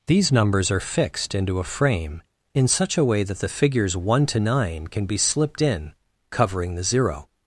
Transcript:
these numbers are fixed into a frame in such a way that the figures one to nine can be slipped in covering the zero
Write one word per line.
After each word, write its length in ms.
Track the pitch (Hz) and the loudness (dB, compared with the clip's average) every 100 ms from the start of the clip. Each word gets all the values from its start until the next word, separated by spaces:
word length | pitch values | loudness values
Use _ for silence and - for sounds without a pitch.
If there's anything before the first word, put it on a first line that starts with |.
| - | 2
these 240 | 185 175 | 2 4
numbers 400 | 123 104 98 92 | 4 4 2 0
are 80 | 95 | -2
fixed 560 | - - 120 - - | -2 -2 -2 -4 -6
into 240 | 98 95 92 | -2 -2 -2
a 40 | |
frame 600 | 90 - 143 95 78 80 _ _ _ | -4 0 0 0 -4 -10 _ _ _
in 120 | 139 127 | 0 2
such 300 | - 190 - | 2 0 0
a 80 | |
way 180 | 131 104 | 2 2
that 160 | 98 98 | -2 -4
the 80 | 120 | -6
figures 480 | - 147 127 98 | 0 2 2 0
one 300 | 90 90 123 147 | -2 0 2 2
to 120 | 117 | 0
nine 500 | 107 135 95 80 80 | 0 0 -2 -6 -6
can 180 | 110 98 | -6 -4
be 120 | 101 | 0
slipped 440 | - 143 151 - | 0 0 -2 0
in 340 | 151 90 76 _ _ _ _ | 0 0 -6 _ _ _ _
covering 460 | - 110 92 87 87 | 0 0 0 -4 -4
the 80 | |
zero 440 | 92 123 117 71 - _ | 0 2 0 -2 -14 _